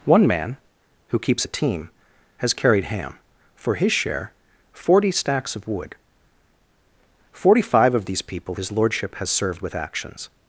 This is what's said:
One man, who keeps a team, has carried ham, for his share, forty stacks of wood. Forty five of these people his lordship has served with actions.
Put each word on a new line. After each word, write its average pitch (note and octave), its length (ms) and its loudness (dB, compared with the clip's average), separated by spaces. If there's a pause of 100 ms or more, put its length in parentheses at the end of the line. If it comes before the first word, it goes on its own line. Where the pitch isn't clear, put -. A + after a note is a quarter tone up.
One F#3 200 6
man, G2 320 -2 (520)
who A#2 100 0
keeps - 260 0
a - 40 -4
team, F#2 440 -4 (460)
has A#2+ 160 -4
carried G#2+ 320 2
ham, E2 300 -8 (400)
for A2 200 -2
his F3+ 160 0
share, D#2 420 -4 (380)
forty G3 400 2
stacks - 440 -4
of G#2+ 120 -10
wood. G2 300 -6 (1400)
Forty A3 280 6
five B2 340 4
of G#2 100 0
these F#2+ 180 -6
people F2+ 320 -8
his F2+ 200 -6
lordship G#2+ 440 -2
has F#2+ 140 -6
served F#2 320 -4
with F#2 140 -6
actions. - 540 -10 (200)